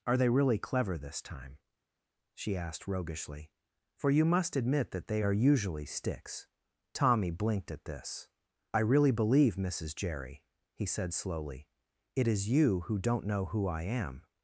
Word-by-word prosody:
"Are 125 +1 +4
they 130 -1 +4
really 130 -2 +4
clever 105 -7 -1
this 70 -2 -7
time?" 65 +3 -13 0.8
she 100 -3 -3
asked 85 +1 -7
roguishly 80 -5 -6 0.5
"for 140 - +1
you 150 +3 +5
must 175 +1 +2
admit 135 +1 +1
that - - -6
they 110 -1 0
are 100 -1 +2
usually 100 - +3
sticks." - - -6 0.5
Tommy 115 -10 +3
blinked 105 +2 -2
at - - -11
this. - - -8 0.4
"I 110 - +3
really 135 +5 +5
believe, 115 +1 +4
Missus 90 -5 -4
Jerry," 75 -5 -6 0.3
he - - -5
said 85 -2 -2
slowly, 75 -6 -5 0.5
"it 130 -2 +2
is 105 -2 +1
you 130 - +4
who 100 +4 -3
don't 120 +2 0
know 100 -2 -1
who 100 -1 -2
I 80 -2 -3
am!" 90 - -4
100 Hz, 160 wpm, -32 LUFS, 80-125 Hz, 0.8 s, you